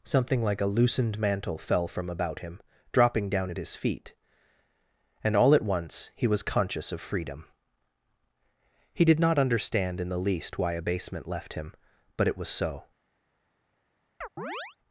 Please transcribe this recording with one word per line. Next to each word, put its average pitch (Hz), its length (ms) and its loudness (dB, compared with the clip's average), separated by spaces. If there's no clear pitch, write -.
Something 127 400 0
like 104 180 0
a 101 40 2
loosened 113 540 2
mantle 98 380 0
fell 90 300 0
from 90 220 -6
about 85 300 -4
him, 87 220 -12
dropping 120 380 4
down 95 220 -2
at 87 80 -6
his 87 180 -4
feet; - 380 -4
and 104 120 0
all 127 200 8
at - 80 4
once 90 520 -4
he 123 120 0
was 104 160 2
conscious 90 500 -2
of 82 80 -6
freedom. 76 440 -6
He 170 120 4
did 156 140 6
not 165 200 4
understand 104 640 0
in 90 80 -2
the 90 100 -2
least 92 400 -2
why 87 140 0
abasement 85 540 -4
left 85 260 -6
him, 80 200 -8
but 101 100 4
it - 100 0
was 90 120 -4
so. 78 360 -2